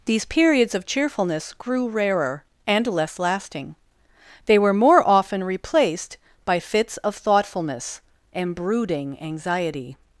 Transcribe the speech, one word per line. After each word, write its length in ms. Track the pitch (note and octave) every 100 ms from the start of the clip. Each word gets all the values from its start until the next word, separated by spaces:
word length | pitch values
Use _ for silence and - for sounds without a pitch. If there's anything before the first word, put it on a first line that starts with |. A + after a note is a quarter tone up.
These 200 | - A3
periods 480 | - D#4 E4 C#4 A3+
of 140 | G3 -
cheerfulness 640 | C4+ D4 - F3+ D#3 -
grew 340 | - A#3+ B3+ B3
rarer, 560 | A3 G3+ F#3+ C3+ D3 _ _
and 220 | - G#3 A#3+
less 320 | E3+ D#3 -
lasting. 560 | F3+ F#3+ - D#3 C#3 D#3 _ _ _ _ - - -
They 100 | G#3+
were 160 | G3+
more 340 | G3 B3+ F4 -
often 360 | G3 F#3+ G3
replaced 760 | F#3 F#3 - E4 A3 E3 - - _ _
by 160 | - F3
fits 380 | - G#3+ A3+ -
of 180 | G#3
thoughtfulness, 840 | G3+ G#3+ G3+ G3+ F#3 D#3 B2+ - - _ _ _
and 220 | - F3+
brooding 680 | F3 F3 A#3 G#3 D3+ C#3 C#3
anxiety. 760 | D#3 D#3 F3+ F3+ E3+ D3 B2+ C3+ _ _